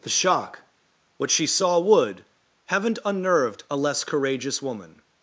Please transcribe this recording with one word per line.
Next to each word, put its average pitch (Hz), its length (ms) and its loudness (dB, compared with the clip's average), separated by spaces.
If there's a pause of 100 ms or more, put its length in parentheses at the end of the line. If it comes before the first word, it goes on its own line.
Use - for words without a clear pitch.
The - 80 -12
shock 170 540 0 (540)
what 135 140 -4
she 156 160 0
saw 175 320 2
would 151 460 2 (420)
haven't 208 380 -2
unnerved 180 640 0
a 147 80 -4
less 143 280 -2
courageous 135 580 -2
woman. 95 380 -10 (220)